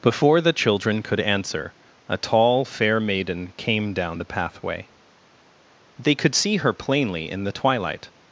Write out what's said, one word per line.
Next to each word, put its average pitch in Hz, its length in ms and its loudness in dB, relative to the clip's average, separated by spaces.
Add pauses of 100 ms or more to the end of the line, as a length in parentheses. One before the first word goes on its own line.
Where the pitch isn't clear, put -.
Before 147 400 4
the 165 120 2
children 107 500 0
could 101 160 -2
answer, 92 560 -2 (340)
a 98 80 -2
tall 120 480 4
fair 110 340 0
maiden 92 560 -2
came 107 380 0
down 85 260 -2
the 82 100 -6
pathway. 87 640 -6 (1080)
They 147 160 2
could 143 220 2
see 208 220 0
her 135 140 0
plainly 101 580 -2
in 98 140 -6
the 101 80 -4
twilight. 113 580 -2 (220)